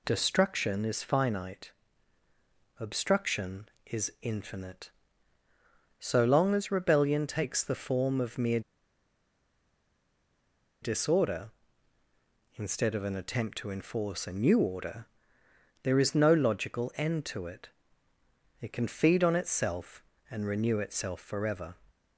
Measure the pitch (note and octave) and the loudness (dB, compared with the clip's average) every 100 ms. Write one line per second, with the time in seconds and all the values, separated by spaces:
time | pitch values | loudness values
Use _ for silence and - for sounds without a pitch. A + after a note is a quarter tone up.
0 | - A2 - - G3 - - G2 A2 G#2 | 0 0 2 2 2 2 -2 0 -2 -4
1 | - C#3 C3 G2+ F#2 F#2+ - _ _ _ | 0 2 2 0 -6 -10 -18 _ _ _
2 | _ _ _ _ _ _ _ _ A2 - | _ _ _ _ _ _ _ _ -6 -6
3 | - G3 - - F#2 G2 - _ - A2+ | 0 0 2 -4 -4 -8 -12 _ -8 -4
4 | - _ A#2+ G#2+ G2 F#2+ F#2 F2+ - _ | -4 _ -4 -4 -6 -10 -10 -12 -20 _
5 | _ _ _ _ _ _ _ _ _ _ | _ _ _ _ _ _ _ _ _ _
6 | - B2+ A#2+ C#3+ F#3+ G3+ - F#3+ F3+ D3 | 0 2 6 4 4 0 0 -2 4 4
7 | C#3+ D3 D3 - C3+ - - C3+ - B2+ | 4 2 0 -2 -2 -4 -4 -6 0 0
8 | C3 C3+ B2 - A#2+ A#2 - _ _ _ | 2 0 -2 -2 0 0 -2 _ _ _
9 | _ _ _ _ _ _ _ _ _ _ | _ _ _ _ _ _ _ _ _ _
10 | _ _ _ _ _ _ _ _ - A2 | _ _ _ _ _ _ _ _ -4 -2
11 | - F3+ D#3 E2+ G#2+ _ _ _ _ _ | 2 2 2 -2 -8 _ _ _ _ _
12 | _ _ _ _ _ - G#2 - A2+ G#2 | _ _ _ _ _ -10 -8 0 0 0
13 | G2 F#2+ F2+ C3 A2 - G#2 G2 - A#2 | -2 -4 -4 -4 -4 -6 -6 -8 -6 -4
14 | G#2 F2+ - F#2+ B2+ A#3 G#2+ F#2 E2+ A#2 | -4 -6 -8 0 4 4 2 -2 -8 -10
15 | - _ _ _ _ _ _ _ C3+ C3 | -16 _ _ _ _ _ _ _ 2 2
16 | C3 D3+ D3+ E3 B2 G#2 - - B2 - | 4 6 6 6 4 2 -4 -4 -4 -2
17 | D#3 D#3+ - G#2 E2+ G2+ - _ _ _ | -2 -2 -4 -8 -8 -10 -20 _ _ _
18 | _ _ _ _ _ _ A2+ - A#2 - | _ _ _ _ _ _ -8 -4 -4 4
19 | D#3 F3+ F3 E3+ - - G#2+ F2 - - | 4 6 4 2 -2 -2 -2 -4 -10 -20
20 | _ _ _ A2 G#2 G#2 A2+ G#2+ G2+ - | _ _ _ -6 -2 0 2 0 -2 -6
21 | G2+ F2 - G2+ G#2+ F#2 E2+ F2 - _ | -6 -8 -6 -4 -2 -4 -8 -12 -20 _
22 | _ | _